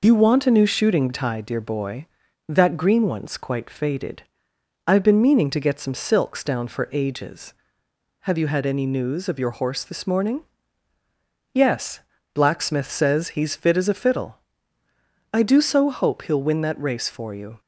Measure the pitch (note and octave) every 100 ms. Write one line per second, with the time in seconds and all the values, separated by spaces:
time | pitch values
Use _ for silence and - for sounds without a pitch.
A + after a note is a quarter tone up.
0 | G#3+ A3 G#3+ C4 C4 A3 G#3 - G#3+ F3
1 | C3 B2 B2+ A2+ G#2+ A#2 G#2+ A2 G2+ A2+
2 | D#3+ _ _ _ - D#3 F3+ D#3+ F3 A3+
3 | G#3 G#2+ - - - A#2+ - - D3+ C3+
4 | - - _ _ _ _ _ _ - G3
5 | G3+ G#3 B3 C#4 C#3 D3 C#3+ C#3 - C3
6 | - G#3 - - - B2+ A#2+ - B2 C#3+
7 | C#3 B2+ - F2 - _ _ _ _ _
8 | _ _ - E3 D#3 D3 C#3 C#3 C3+ C3+
9 | B2 D#3 - C3 B2 A#2+ B2+ C3+ - -
10 | - F#3 G#3 C4+ - _ _ _ _ _
11 | _ _ _ _ _ B3+ C4 C3+ - -
12 | _ _ _ - C#3+ D#3+ - D3 C3 -
13 | C#3+ D3+ E3+ - D3+ - E3+ E3+ F#3 G3
14 | B3+ G3+ F2 - _ _ _ _ _ _
15 | _ _ _ A3 G#3+ C#4 D4 C#4+ C#4+ B3+
16 | E3+ - - D3 C#3+ D#3 D#3 D3+ C#3+ A#2+
17 | - - A2+ G2+ G#2 A2+